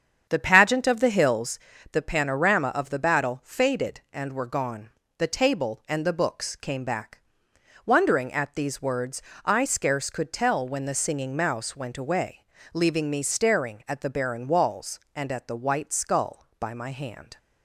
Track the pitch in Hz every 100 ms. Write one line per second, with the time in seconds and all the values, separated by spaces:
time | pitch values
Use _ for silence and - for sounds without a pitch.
0 | _ _ _ 160 - 190 202 254 254 233
1 | 254 202 143 113 120 - - - - 156
2 | 147 165 139 135 180 202 131 143 135 139
3 | 165 160 127 127 - - 262 254 110 -
4 | _ 139 139 135 123 143 127 110 107 _
5 | _ _ 165 - 269 220 120 110 - 156
6 | 160 170 151 - - - - 135 127 110
7 | - - _ _ _ _ _ - - 277
8 | 370 151 127 143 143 - 143 - 135 123
9 | 127 - - - - 214 269 - 151 139
10 | - - 151 - 247 180 127 139 139 139
11 | - 147 131 139 170 117 - 139 123 127
12 | 131 180 127 - _ _ - 165 170 156
13 | 147 147 143 - 226 202 123 107 - 143
14 | 143 139 127 117 123 175 135 98 - -
15 | _ 147 135 127 - 117 131 143 - -
16 | - 175 110 - _ _ 110 120 123 131
17 | 139 104 80 - _ _